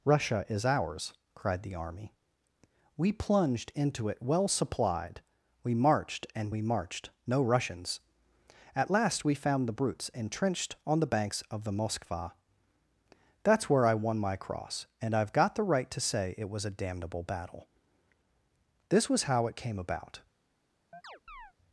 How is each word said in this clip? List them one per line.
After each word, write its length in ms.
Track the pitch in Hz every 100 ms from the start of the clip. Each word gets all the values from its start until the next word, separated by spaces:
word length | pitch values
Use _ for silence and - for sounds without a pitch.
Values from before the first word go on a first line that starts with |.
'Russia 420 | 135 143 - 110 -
is 160 | 104
ours,' 480 | 123 139 82 78 - - _
cried 280 | - 104 92
the 120 | 101
army. 380 | 87 85 90 110 _ _ _ _ _ _ _ _ -
We 140 | 185
plunged 600 | 208 - 202 160 117 -
into 340 | - 143 - 107
it 120 | -
well 260 | 123 170 196
supplied; 760 | - 151 - 107 85 85 - _ _ _ _
we 120 | 123
marched 500 | 117 139 131 - - -
and 200 | 110 104
we 100 | 107
marched 500 | 110 113 82 - - _ -
no 160 | 131
Russians. 560 | 120 120 - 87 90 - _ _ _ _ _ - -
At 160 | - 214
last 340 | 202 214 -
we 100 | 147
found 320 | 143 147 135 120
the 80 |
brutes 340 | 104 131 - -
entrenched 680 | - 107 - 190 180 - - -
on 140 | 156
the 120 | 151
banks 300 | 107 104 - -
of 140 | 107
the 80 | 107
Moskva. 600 | 101 110 - - 85 85 - _ _ _ _ _ _ _ - _ _
That's 260 | 202 214 -
where 180 | 139 117
I 80 |
won 240 | 110 110 110
my 180 | 98 95
cross, 500 | - - - - - _
and 140 | 113
I've 180 | 110 104
got 240 | 143 190 -
the 60 |
right 280 | 208 139 127
to 100 | -
say 340 | - 113 92 -
it 120 | 101
was 160 | 104
a 120 | 104 95
damnable 460 | 95 90 87 87
battle. 440 | 85 92 87 - - _ _ _ _ _ _ _ _ _ _ _ _
This 180 | 190 -
was 160 | 262
how 220 | - 123 117
it 100 | -
came 220 | 123 101
about. 420 | 87 82 - - _ _ _ _ _ _ _ 698 - - - 1077 855 _ _